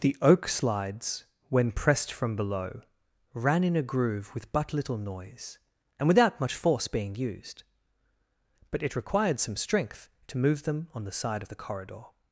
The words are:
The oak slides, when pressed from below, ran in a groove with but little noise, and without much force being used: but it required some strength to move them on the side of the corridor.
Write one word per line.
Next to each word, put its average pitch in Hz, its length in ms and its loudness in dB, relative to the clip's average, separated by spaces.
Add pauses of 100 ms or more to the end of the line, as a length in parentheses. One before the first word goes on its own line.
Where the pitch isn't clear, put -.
The - 180 2
oak 175 280 6
slides, 101 760 -2 (240)
when 123 220 4
pressed - 400 2
from 117 240 -2
below, 98 460 -4 (540)
ran 143 280 2
in 175 120 2
a 156 80 2
groove 120 500 -2
with - 180 -10
but 147 220 0
little 139 240 -2
noise, 98 640 -10 (400)
and 143 80 4
without 202 320 6
much 131 160 -2
force 151 320 2
being 101 280 -4
used: 110 460 -6 (1080)
but 151 100 -4
it 147 140 -4
required 180 440 0
some 107 160 -2
strength - 540 -2 (160)
to - 140 -6
move 143 240 2
them 156 320 -4
on 110 80 -6
the 98 80 -6
side 107 320 -4
of - 80 -10
the - 80 -12
corridor. 98 480 -10 (280)